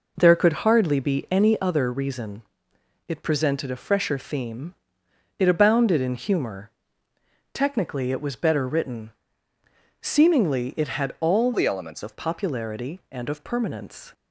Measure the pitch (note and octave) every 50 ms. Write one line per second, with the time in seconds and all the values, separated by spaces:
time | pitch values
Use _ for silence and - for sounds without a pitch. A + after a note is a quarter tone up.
0 | _ _ _ - F3 E3+ E3+ E3+ - E3 D3 - - G#3+ A3+ A#3 G3+ D#3 D3 C3+
1 | C3 D3 C#3 C#3 - _ F#3 G3 G#3 G#3+ A3 - G3 F#3 D#3+ D3+ B2+ B2 B2 C3+
2 | C#3 C#3 B2+ B2 A2+ G#2 G2+ G#2+ - _ _ _ _ _ _ _ _ _ _ _
3 | _ - D#3+ - - - D3+ C#3 D#3+ C#3+ C#3 C3+ - B2+ B2+ - - - G3+ G3
4 | - - D3 C3 - - - C3+ B2 A#2 A2+ A#2+ C#3+ F3 - _ _ _ _ _
5 | _ _ _ _ _ _ _ _ F#3 F3+ F3+ E3+ G3+ G#3+ A3 A#3+ A#3+ G#3 F3 C#3
6 | C3 B2+ B2+ A#2+ - - G3+ E3+ C3 A2+ G2+ G2 G#2 _ _ _ _ _ _ _
7 | _ _ _ _ _ _ _ _ _ _ _ - C4+ C#4+ - A#3 F3 - - C#3
8 | B2+ B2+ C3 - D3 C#3+ B2+ - - D#3+ D#3+ C#3+ C3 B2+ C#3+ B2+ A#2+ - B2 A2+
9 | A2 A2+ _ _ _ _ _ _ _ _ _ _ _ _ _ _ _ _ _ _
10 | - - - C#4+ D#4 F4 E4+ C#4 G3+ D#3+ C3+ B2+ A#2+ B2+ - - D3+ C3+ - C#3+
11 | C#3+ C3+ - _ E3 D#3+ F#3 A3 A#3+ B3+ A#3 G#3 D3 A2+ G2 F#2+ E2+ D#2+ D#2+ -
12 | - G#2+ _ - - D#3+ E3+ - - E3+ C3+ A#2+ A2+ A2 G#2+ G#2+ A#2+ C3+ F3 F#3+
13 | _ _ - B2+ A#2+ C3 D3+ - _ - A#3 B3 A#3 F3 A#2+ G#2 A2 - - -
14 | - - - _ _ _